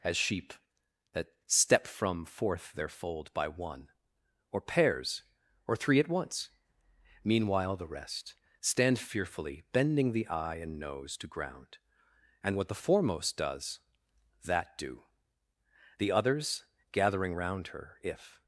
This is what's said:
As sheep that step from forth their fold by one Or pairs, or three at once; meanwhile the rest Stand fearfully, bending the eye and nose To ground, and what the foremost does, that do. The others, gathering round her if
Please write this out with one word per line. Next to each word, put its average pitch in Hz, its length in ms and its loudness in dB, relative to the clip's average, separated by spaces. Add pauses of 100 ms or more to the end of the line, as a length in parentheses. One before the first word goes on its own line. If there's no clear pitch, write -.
As 85 140 0
sheep - 360 -2 (600)
that 82 140 -4 (180)
step - 400 6
from 87 400 -2
forth - 480 -4
their 78 160 -4
fold 80 440 -8
by 76 140 -2
one 78 420 -10 (600)
Or 101 80 -2
pairs, 98 640 2 (440)
or 113 80 2
three 135 240 6
at - 100 4
once; - 400 -2 (760)
meanwhile 101 520 2
the 90 100 -8
rest - 500 -10 (240)
Stand 127 380 4
fearfully, 80 640 -6 (120)
bending 139 380 4
the 113 140 0
eye 82 300 -2
and 80 240 -8
nose 71 380 -8
To - 100 -12
ground, 65 500 -10 (680)
and 98 140 0
what 98 100 0
the - 140 -8
foremost 156 560 2
does, 71 400 -4 (680)
that 87 320 0
do. 64 280 -10 (920)
The 98 160 2
others, 131 500 0 (320)
gathering 95 400 2
round 90 340 -4
her - 320 -14
if - 360 -8 (100)